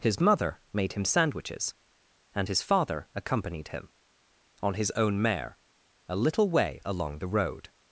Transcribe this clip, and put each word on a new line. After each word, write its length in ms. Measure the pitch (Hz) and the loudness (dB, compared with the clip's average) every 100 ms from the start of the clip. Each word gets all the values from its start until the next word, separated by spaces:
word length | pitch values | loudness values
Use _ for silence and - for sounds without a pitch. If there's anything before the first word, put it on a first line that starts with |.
His 180 | 117 101 | 0 4
mother 400 | 185 202 82 - _ | 4 4 0 -4 _
made 200 | 104 95 | -2 -2
him 120 | - | 0
sandwiches, 680 | 98 180 160 95 - - - - _ _ _ _ _ | 0 2 2 0 -8 -8 -8 -8 _ _ _ _ _
and 160 | 101 98 | -4 0
his 160 | 95 | -2
father 460 | - 196 160 78 - 101 | 2 2 2 -4 -6 -10
accompanied 540 | - 123 87 82 78 | -2 -2 -2 -8 -8
him, 200 | - - _ _ _ _ _ _ _ | -10 -12 _ _ _ _ _ _ _
on 140 | 101 95 | -2 0
his 160 | 101 | -2
own 280 | - 110 101 | 2 2 2
mare, 380 | 113 90 58 - _ _ _ _ - | 0 0 -6 -12 _ _ _ _ -6
a 80 | 90 | 0
little 340 | 131 185 202 | 2 2 2
way 300 | 165 87 65 - | 4 0 -2 -4
along 320 | 90 76 73 | -2 -2 -4
the 100 | 90 | -2
road. 420 | 104 85 - - _ _ | 0 0 -4 -16 _ _